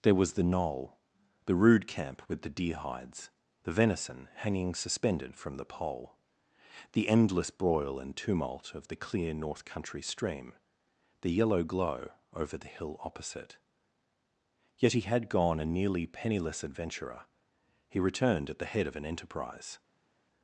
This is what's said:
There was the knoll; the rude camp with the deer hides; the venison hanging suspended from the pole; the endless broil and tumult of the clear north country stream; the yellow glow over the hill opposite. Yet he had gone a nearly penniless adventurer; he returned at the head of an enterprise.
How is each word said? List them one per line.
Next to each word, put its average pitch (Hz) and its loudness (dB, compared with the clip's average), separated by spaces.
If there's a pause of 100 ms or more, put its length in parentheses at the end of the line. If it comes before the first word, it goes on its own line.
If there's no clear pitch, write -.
There 104 10
was 92 4
the 98 2
knoll; 87 0 (480)
the - 2
rude 104 8
camp 69 -10
with 85 -6
the - -8
deer 82 -2
hides; 64 -10 (340)
the - -4
venison 82 2
hanging 92 -2
suspended 78 -2
from 67 -10
the 67 -8
pole; 65 -8 (760)
the 110 2
endless 104 6
broil 76 0
and 67 -10
tumult 71 -2
of 73 -14
the - -10
clear 85 -4
north 78 -6
country - -10
stream; 69 -6 (680)
the 90 0
yellow 98 4
glow 80 -2 (240)
over 78 -6
the - -14
hill 76 -10
opposite. - -12 (1160)
Yet 120 4
he 120 2
had 113 0
gone 85 2
a 78 -2
nearly 87 0
penniless 92 -4
adventurer; 69 -10 (640)
he - -4
returned 90 2
at 76 -10
the - -8
head 98 0
of 65 -8
an 76 -8
enterprise. - -8 (680)